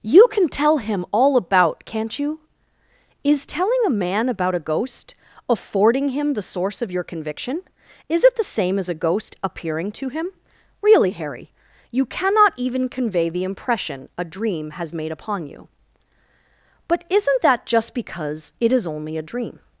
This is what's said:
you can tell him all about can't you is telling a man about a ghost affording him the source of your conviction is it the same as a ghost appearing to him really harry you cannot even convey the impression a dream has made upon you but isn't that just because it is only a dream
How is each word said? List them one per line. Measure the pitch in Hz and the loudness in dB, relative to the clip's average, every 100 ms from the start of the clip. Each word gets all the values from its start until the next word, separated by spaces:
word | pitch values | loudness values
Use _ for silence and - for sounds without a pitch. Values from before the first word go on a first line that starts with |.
you | 214 302 480 | 8 8 8
can | - 349 | 6 0
tell | - 302 311 | 2 2 2
him | 214 202 180 | 0 -4 -2
all | 214 269 262 | 2 4 4
about | 180 185 170 - | 2 4 4 0
can't | - 220 220 - | -8 -6 -4 -4
you | 285 311 _ _ _ _ _ _ _ _ | -6 -6 _ _ _ _ _ _ _ _
is | 277 294 | 0 0
telling | - 285 392 508 | 0 -2 0 2
a | 427 | 2
man | 214 180 196 247 | 0 0 0 -2
about | 196 185 | 0 0
a | 180 | -2
ghost | 160 156 254 - - _ _ - - | -2 -2 -2 -6 -8 _ _ -16 -2
affording | 220 - 196 214 254 277 | -2 0 2 4 4 0
him | 254 294 | -2 -2
the | 240 | -2
source | - 180 190 - | -2 -2 -2 -2
of | 202 | -4
your | 180 | -4
conviction | 175 170 151 - - 311 - _ _ - _ | -4 -6 -6 -8 -6 -6 -8 _ _ -20 _
is | 330 | 4
it | 508 | 4
the | - | 4
same | 403 - 180 196 | -2 0 0 0
as | 180 | -2
a | |
ghost | 156 160 196 - - | -2 -2 -2 -4 -6
appearing | 185 - 160 156 190 | -8 -6 -6 -4 -4
to | - 269 | -6 -6
him | 285 349 _ _ _ _ _ | -4 -6 _ _ _ _ _
really | 415 403 190 | 4 6 4
harry | 165 151 127 - _ _ _ _ | -2 -8 -8 -14 _ _ _ _
you | 240 | -4
cannot | 262 - 381 427 415 - | -2 -2 0 4 4 2
even | 247 254 254 | -4 -2 -4
convey | - 240 175 170 | -2 -2 0 0
the | 170 | -2
impression | 185 196 - 226 - 135 135 - | -4 -4 -2 -2 -4 -10 -10 -8
a | |
dream | 170 185 220 170 151 | -8 -4 -4 -4 -6
has | 156 165 | -8 -8
made | 165 156 | -6 -6
upon | 156 - 202 | -8 -6 -6
you | 151 - - _ _ _ _ _ _ _ _ _ _ _ - | -6 -12 -20 _ _ _ _ _ _ _ _ _ _ _ -4
but | 339 _ | -4 _
isn't | 403 480 539 | 0 2 2
that | 302 240 | 2 2
just | - 226 220 | 2 0 2
because | - - - 151 156 - _ | -2 -8 -6 -6 -4 -8 _
it | 226 | 2
is | 254 | 2
only | 175 151 151 156 | 0 -6 -6 -6
a | |
dream | 160 240 208 - _ _ | -6 -8 -8 -10 _ _